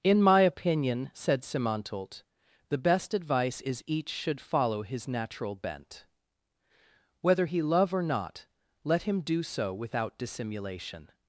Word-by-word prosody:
In 200 +3 +7
my 190 0 +9
opinion," 150 -8 +2
said 135 -2 0
Simontault," 110 -8 -4 0.5
the 145 - +1
best 175 +9 +2
advice 135 -10 0
is 130 -3 -5
each 155 -1 -3
should 150 -4 -3
follow 110 -3 +1
his 115 +3 -7
natural 115 -5 -5
bent 95 - -10 1.2
Whether 185 +1 +5
he 175 0 -1
love 175 +5 +4
or 190 -1 +1
not, 140 - -3 0.4
let 165 +3 +2
him 200 -2 0
do 165 0 -1
so 100 - -3
without 115 +1 -4
dissimulation." 100 - -8
135 Hz, 140 wpm, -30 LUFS, 110-170 Hz, 1.2 s, my